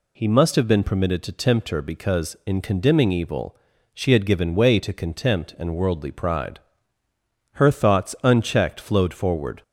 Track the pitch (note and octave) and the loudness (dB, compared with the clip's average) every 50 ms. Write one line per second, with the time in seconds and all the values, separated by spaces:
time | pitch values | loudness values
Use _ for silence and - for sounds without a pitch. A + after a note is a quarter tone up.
0 | _ _ _ _ A#2 G#2 G#2+ B2+ D#3+ D#3+ - D#3+ B2 A2 A2 G2+ G2 - G2+ F#2+ | _ _ _ _ -2 2 4 4 4 4 2 -2 2 2 2 2 2 0 -2 -2
1 | F#2+ F2+ F2+ F2 - - - - - B2+ A#2+ A2+ - - F2 D2+ C#2+ D2 D#2+ - | 0 0 -2 -4 -6 -10 -12 -2 0 0 0 0 -2 -4 -6 -6 -6 -6 -10 -6
2 | - G2+ F#2+ F2 D#2+ - - _ _ G#2 F#2+ F#2+ - - G2 F#2 F#2 C3+ D#3+ D#3+ | -4 -2 -2 -2 -4 -6 -10 _ _ -4 -4 -4 -4 -4 -4 0 2 2 2 4
3 | B2+ G2 F2+ F2 E2 D2+ D2+ C2 G#1+ G1+ _ _ _ _ _ _ _ _ _ - | 2 2 0 -2 -4 -6 -6 -8 -8 -10 _ _ _ _ _ _ _ _ _ -6
4 | - C#3 B2+ A2 G2 G2+ G2+ E2+ F2 E2+ E2 F#2+ A#2 B2+ A#2 F#2+ - - F2+ - | 2 2 2 2 4 2 0 0 0 -2 2 2 4 4 4 2 0 -4 -8 -6
5 | - E2 E2 - - C3 G#2+ E2+ D2+ - - - E2 E2+ E2 E2+ F#2 F#2+ F2 D#2 | -6 -8 -6 -4 -2 -2 -2 -2 -4 -10 -12 -8 -8 -6 -4 -2 -2 -2 -2 -4
6 | D2 C#2+ C#2 - - F2 E2 D2+ A#1+ G1+ - - _ _ _ _ _ _ _ _ | -6 -12 -10 -6 -4 -4 -4 -4 -6 -8 -12 -18 _ _ _ _ _ _ _ _
7 | _ _ _ _ _ _ _ _ _ _ _ - C#3 D3 C#3+ - - G#2+ G2 F#2 | _ _ _ _ _ _ _ _ _ _ _ 4 4 4 4 4 2 4 4 2
8 | F#2 - - - - B2+ B2 A#2 A2 - - A#2+ F#2 D2 - - - - G#2 G2 | 0 -4 -12 0 2 4 4 4 2 0 0 0 0 0 -4 -12 -8 -2 0 2
9 | F#2 E2+ - - - F#2 F2 D#2 C#2+ B1+ G1+ - _ _ | 2 0 -2 -4 -4 -2 -2 -2 -6 -8 -10 -12 _ _